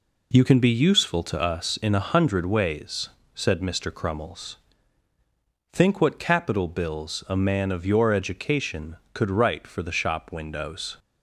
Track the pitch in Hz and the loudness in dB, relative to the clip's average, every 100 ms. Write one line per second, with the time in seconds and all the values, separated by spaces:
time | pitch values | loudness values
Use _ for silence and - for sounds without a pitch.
0 | _ _ _ 127 127 131 120 117 165 202 | _ _ _ 4 6 6 6 4 4 4
1 | - 85 - 78 85 82 - - 110 101 | 2 -4 -4 -2 -2 -2 -6 -2 0 0
2 | - 170 151 98 87 110 90 76 - - | 2 2 2 0 0 0 0 -2 -8 -10
3 | - _ _ - - 87 92 - 85 - | -10 _ _ -2 0 0 -2 -4 -8 -6
4 | 85 78 78 90 - - _ _ _ _ | -6 -6 -10 -14 -16 -16 _ _ _ _
5 | _ _ _ _ _ _ _ - 185 196 | _ _ _ _ _ _ _ 2 4 4
6 | 156 - - 170 170 101 87 87 82 78 | 0 0 0 0 0 -2 -2 -2 -4 -6
7 | 80 - - 95 98 98 98 90 92 104 | -8 -10 -4 0 2 0 -2 -2 2 2
8 | 117 101 95 87 - 147 - 80 78 82 | 4 2 -2 -8 -4 -4 -4 -8 -12 -16
9 | _ - 104 95 117 80 - - 85 - | _ -4 0 2 2 0 -8 -8 -6 -2
10 | 90 80 - 82 78 76 76 82 - - | -2 -4 -6 -10 -8 -8 -8 -10 -12 -12
11 | _ _ | _ _